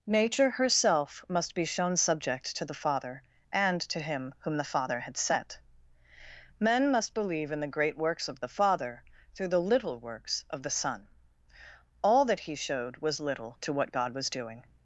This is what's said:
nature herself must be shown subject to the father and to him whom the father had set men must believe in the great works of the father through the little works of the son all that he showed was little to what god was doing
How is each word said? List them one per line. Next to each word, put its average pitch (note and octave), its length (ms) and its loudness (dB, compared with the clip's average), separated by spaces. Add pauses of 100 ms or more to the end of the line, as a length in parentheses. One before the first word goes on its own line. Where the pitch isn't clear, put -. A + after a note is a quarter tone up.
nature A3+ 420 4
herself A3 800 2
must F3 240 0
be F3+ 100 0
shown F3+ 320 0
subject D3 600 0
to E3 100 -4
the D3 80 -8
father C3+ 480 -2 (320)
and F#3+ 280 2
to - 180 -6
him C#3 400 -4
whom D#3 180 -2
the D3 60 -2
father C3 380 -2
had B2+ 140 -12
set - 440 -2 (1000)
men B3 320 4
must A#3 220 0
believe E3 380 -2
in D3+ 80 -2
the D3 80 -2
great D3+ 280 0
works D#3+ 320 -2
of D#3+ 120 -10
the B2+ 80 -6
father D3 560 0 (320)
through F#3+ 140 -4
the F3 120 4
little G3 380 0
works A#2 500 -8
of C#3 140 -8
the C#3+ 80 -4
son A2+ 360 -4 (960)
all B3 220 6
that A3 160 0
he D3+ 140 -8
showed B2+ 420 -2
was D3+ 220 -2
little C3 420 -6
to - 100 -2
what C#3 200 0
god B2 240 -2
was C3+ 160 -4
doing A#2 320 -8 (220)